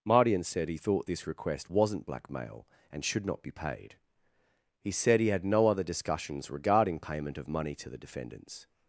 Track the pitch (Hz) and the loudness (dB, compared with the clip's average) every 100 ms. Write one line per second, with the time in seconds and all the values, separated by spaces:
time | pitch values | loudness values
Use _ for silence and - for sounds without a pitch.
0 | 104 120 120 95 85 90 80 80 - 98 | 6 6 6 2 0 -4 -4 -2 0 0
1 | - 85 - 78 87 71 - 92 107 95 | 0 -6 -6 -6 -4 -6 0 2 2 0
2 | - 64 - 67 57 53 - _ _ 76 | -6 -10 -8 -10 -10 -14 -20 _ _ -8
3 | - 110 98 - 73 - 78 52 50 - | -4 -2 -4 -6 -8 -8 -8 -8 -14 -20
4 | _ _ _ _ _ _ _ _ 101 - | _ _ _ _ _ _ _ _ -6 0
5 | - 113 110 98 95 107 110 95 87 85 | 4 6 4 2 2 4 6 4 -2 -4
6 | - 78 - 71 69 71 87 107 104 80 | -4 -4 -4 -8 -8 -4 4 4 4 -2
7 | - 76 73 71 69 78 76 71 - 62 | -6 -6 -6 -8 -4 -4 -4 -8 -12 -14
8 | - 69 62 53 - - _ _ | -12 -10 -10 -12 -16 -20 _ _